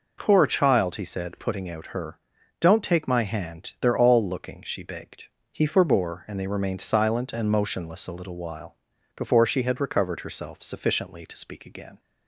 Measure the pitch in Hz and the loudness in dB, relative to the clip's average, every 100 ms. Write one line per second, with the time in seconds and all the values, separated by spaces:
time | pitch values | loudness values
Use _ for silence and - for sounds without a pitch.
0 | _ _ - 202 139 - 139 123 92 - | _ _ 4 6 6 4 4 4 2 -2
1 | 90 92 87 - - 98 92 82 - 95 | -6 -4 -6 -4 -4 -4 -6 -8 -8 -8
2 | 80 - _ _ _ _ 170 220 - 170 | -8 -12 _ _ _ _ 4 4 2 -2
3 | - 123 104 110 82 82 - _ 123 120 | 2 0 0 -4 -4 -10 -14 _ 0 4
4 | 123 120 98 90 - 82 - - 87 85 | 6 6 2 -6 -8 -12 -10 -8 -8 -12
5 | - - - _ _ - 151 196 170 107 | -12 -20 -20 _ _ -2 2 2 4 2
6 | 87 87 - 98 95 101 98 95 - 107 | 2 -6 -8 -6 -4 -2 -2 -2 0 2
7 | 110 113 127 120 107 107 104 95 82 85 | 2 0 -4 -4 0 0 0 -4 -6 -6
8 | - 87 92 87 85 80 82 _ _ _ | -6 -6 -8 -8 -8 -8 -14 _ _ _
9 | _ - 123 117 117 131 120 127 139 - | _ -10 2 4 4 2 -2 -2 0 0
10 | 90 85 82 - 78 80 - - - - | 0 -4 -6 -8 -8 -6 -6 -2 0 0
11 | 90 85 82 - - 82 - - - - | -4 -12 -8 -4 -4 -8 -14 -16 -16 -20
12 | _ _ | _ _